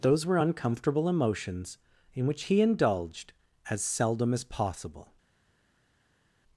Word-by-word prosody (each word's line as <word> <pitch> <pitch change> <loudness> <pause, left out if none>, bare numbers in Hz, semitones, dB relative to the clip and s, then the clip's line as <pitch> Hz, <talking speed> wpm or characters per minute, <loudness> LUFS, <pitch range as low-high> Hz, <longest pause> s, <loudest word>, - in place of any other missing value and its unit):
Those 145 +5 +4
were 180 0 +2
uncomfortable 150 -1 +1
emotions 100 - -2 0.4
in 130 +1 -1
which 150 0 -3
he 200 +2 +4
indulged 95 - +1 0.4
as 105 -1 -2
seldom 120 +1 +1
as 125 0 -2
possible. 90 - -7
125 Hz, 110 wpm, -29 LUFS, 100-155 Hz, 0.4 s, Those